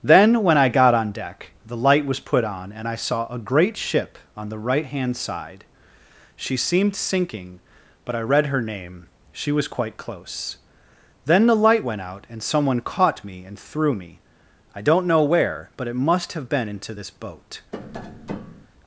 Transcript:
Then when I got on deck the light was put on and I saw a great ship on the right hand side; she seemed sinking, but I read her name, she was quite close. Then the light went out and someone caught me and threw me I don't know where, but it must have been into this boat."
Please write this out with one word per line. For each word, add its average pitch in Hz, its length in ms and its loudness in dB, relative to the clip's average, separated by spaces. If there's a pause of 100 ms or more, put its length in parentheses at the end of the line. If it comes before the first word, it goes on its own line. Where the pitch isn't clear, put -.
Then 208 380 8
when 170 160 4
I 135 120 6
got 123 260 6
on 113 160 0
deck 98 400 -12 (160)
the 117 100 -8
light 139 300 4
was 131 120 -2
put 123 260 0
on 98 280 -8
and 110 140 -8
I 117 80 -4
saw 117 320 -4
a 123 100 -8
great 143 400 2
ship - 400 -2 (180)
on 107 140 -8
the 110 80 -8
right 127 280 -2
hand 131 320 -4
side; 87 480 -10 (720)
she - 180 -4
seemed 196 400 0
sinking, 92 640 -4 (460)
but 113 100 -4
I 113 60 -2
read 139 260 4
her 135 140 0
name, 92 460 -8 (260)
she - 180 -6
was 147 160 0
quite 110 300 -6
close. - 600 -12 (680)
Then 190 220 6
the 233 100 6
light 220 260 4
went 107 180 -4
out 92 280 -12
and 113 120 -12
someone 139 380 0
caught - 460 0
me 92 200 -12
and 101 140 -14
threw 151 340 -2
me 85 280 -10 (520)
I 101 80 -12
don't 165 240 4
know 165 180 4
where, 120 520 0
but 120 140 -6
it 120 80 -4
must 165 340 0
have 139 180 -8
been 123 200 -2
into 107 260 -10
this 104 160 -12
boat." - 520 -14 (1300)